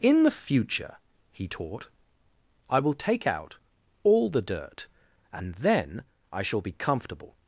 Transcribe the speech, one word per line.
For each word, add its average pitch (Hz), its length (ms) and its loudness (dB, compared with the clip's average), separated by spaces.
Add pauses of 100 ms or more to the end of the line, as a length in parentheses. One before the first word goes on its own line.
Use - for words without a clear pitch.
"In 302 220 6
the 311 80 6
future," - 640 -2 (340)
he 95 160 -8
taught, 90 420 -10 (800)
"I 127 100 2
will 143 160 2
take 233 320 -2
out 80 300 -6 (460)
all 220 260 4
the 131 120 2
dirt 90 460 -8 (440)
and 90 240 -8
then 113 480 -2 (280)
I - 100 -6
shall 104 200 -2
be 95 100 -6
comfortable." - 640 -4 (120)